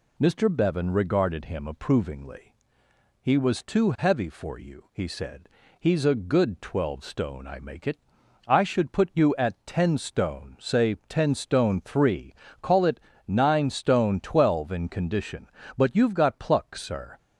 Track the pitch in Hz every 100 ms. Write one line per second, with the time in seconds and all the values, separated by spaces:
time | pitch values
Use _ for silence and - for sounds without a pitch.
0 | _ _ 151 - 220 143 101 85 87 95
1 | 92 101 92 80 - 78 76 78 - 131
2 | 85 71 67 - _ _ _ _ _ _
3 | _ _ 131 139 131 117 - 220 220 127
4 | 175 160 85 - 80 64 69 69 _ -
5 | 90 - 92 78 - _ _ _ 165 175
6 | 143 127 90 160 151 90 - 98 78 69
7 | - - 73 65 67 71 69 71 139 -
8 | _ _ _ _ - 139 202 - 156 -
9 | 190 - 151 135 123 - - - 175 147
10 | - - 139 69 67 - - 123 113 104
11 | _ - 151 135 - 131 113 92 - 139
12 | 139 82 - _ - - - 185 180 127
13 | _ _ - 101 139 156 143 - - 123
14 | 107 98 - 160 127 82 76 90 85 -
15 | 87 104 - - - - - - 131 196
16 | 247 175 147 - - 151 - - - 69
17 | 62 - _